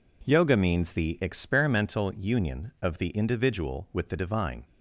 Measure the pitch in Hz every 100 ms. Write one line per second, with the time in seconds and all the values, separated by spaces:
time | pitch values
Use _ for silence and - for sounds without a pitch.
0 | _ _ - 151 165 117 90 87 85 -
1 | 80 85 92 - - 131 147 110 104 110
2 | 98 101 95 123 82 65 92 _ 90 78
3 | 90 104 110 120 131 101 71 67 - 90
4 | - 87 90 110 85 58 - _